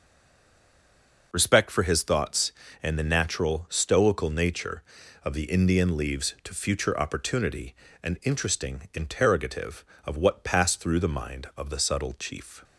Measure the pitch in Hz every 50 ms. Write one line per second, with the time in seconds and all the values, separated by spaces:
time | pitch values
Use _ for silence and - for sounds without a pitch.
0 | _ _ _ _ _ _ _ _ _ _ _ _ _ _ _ _ _ _ _ _
1 | _ _ _ _ _ _ - - - - 127 110 104 - - 113 92 87 87 80
2 | - - 85 76 69 - - - - - _ - - - - - - 80 80 78
3 | 78 78 82 82 82 80 - - 87 78 80 80 - _ - - - - 95 92
4 | 104 107 98 - 90 80 76 82 85 87 85 - - 87 85 - _ - - -
5 | - - - - _ 73 69 78 78 - 85 92 92 92 92 92 90 90 82 76
6 | 76 73 71 67 - - - _ _ - 95 - - 98 101 - - 104 - -
7 | 76 - - - - - - 127 107 73 64 62 60 64 _ _ - - - _
8 | - - 87 - - 127 143 135 - 101 - - - 65 65 65 - - - -
9 | 78 - - - 127 117 95 71 - 64 - - - - - - - _ - -
10 | _ - 73 76 85 98 - - _ - - 90 87 85 - - - 85 82 87
11 | 95 82 73 67 62 64 65 65 - - _ - 67 69 69 67 - - 73 67
12 | 65 64 62 _ - - - - - - - - - _ _